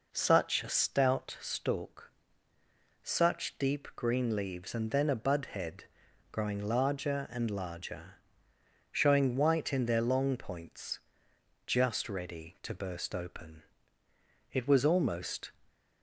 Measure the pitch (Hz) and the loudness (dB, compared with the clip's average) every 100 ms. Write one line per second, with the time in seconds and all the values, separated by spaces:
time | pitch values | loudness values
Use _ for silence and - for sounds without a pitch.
0 | _ - - 165 - - 117 - - - | _ -6 4 4 4 -6 -2 -2 0 4
1 | 131 135 - - - - - 95 87 - | 4 4 -2 -12 -10 -4 0 0 -2 -12
2 | - _ _ _ _ _ _ _ _ _ | -20 _ _ _ _ _ _ _ _ _
3 | - - 170 - - - 135 143 - - | -8 2 2 2 -8 -2 -2 -2 -6 -2
4 | 120 127 120 107 98 90 92 117 110 139 | 0 2 2 0 0 -4 -4 -2 0 2
5 | 151 120 135 143 139 101 85 90 - _ | 2 0 2 0 -2 -6 -6 -8 -20 _
6 | - _ _ - 107 101 104 120 135 143 | -20 _ _ -2 -2 -2 0 2 2 0
7 | 143 139 139 117 117 101 90 85 82 82 | -2 -2 -4 -2 -2 -2 -4 -6 -8 -10
8 | 87 - _ _ _ _ _ _ _ - | -12 -20 _ _ _ _ _ _ _ 0
9 | 147 143 135 123 156 160 - 135 120 113 | 4 4 2 2 2 2 0 0 2 2
10 | 117 131 135 127 - 87 82 - - - | 2 2 0 -2 -4 -8 -10 -14 -10 -10
11 | _ _ _ _ _ _ - 123 127 - | _ _ _ _ _ _ -2 2 2 0
12 | - 98 85 82 80 _ - 92 92 87 | -4 -6 -6 -10 -12 _ -10 -6 -4 -6
13 | - 92 87 - 80 80 _ _ _ _ | -4 -4 -6 -10 -14 -16 _ _ _ _
14 | _ _ _ _ _ 131 123 135 143 180 | _ _ _ _ _ -4 4 6 6 4
15 | 131 87 - - - _ - _ _ _ | 2 0 -6 -8 -12 _ -20 _ _ _